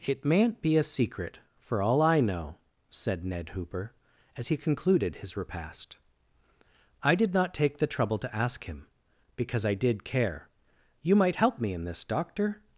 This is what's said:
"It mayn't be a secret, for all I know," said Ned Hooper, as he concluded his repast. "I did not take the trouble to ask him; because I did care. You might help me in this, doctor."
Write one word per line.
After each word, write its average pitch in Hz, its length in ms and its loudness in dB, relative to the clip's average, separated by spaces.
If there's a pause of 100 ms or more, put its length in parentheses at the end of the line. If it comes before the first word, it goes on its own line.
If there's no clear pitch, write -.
"It 135 220 -4
mayn't 196 360 4
be 156 160 4
a 151 60 4
secret, - 560 -2 (220)
for 107 200 -2
all 120 200 4
I 160 200 6
know," 85 360 -2 (320)
said 92 340 -4
Ned 87 260 -6
Hooper, 92 440 -6 (440)
as 120 100 -6
he 160 80 0
concluded 147 640 2
his - 180 -12
repast. - 640 -10 (1040)
"I 147 120 4
did 190 180 0
not 185 200 0
take 143 240 0
the 151 100 0
trouble 110 320 -2
to - 160 -8
ask 117 280 -4
him; 73 240 -12 (480)
because 120 300 -2
I 104 80 2
did 104 320 0
care. 107 420 -2 (540)
You 180 140 4
might 185 200 4
help 247 240 2
me 107 140 -2
in 85 100 -4
this, 87 200 -6
doctor." 202 580 -2 (160)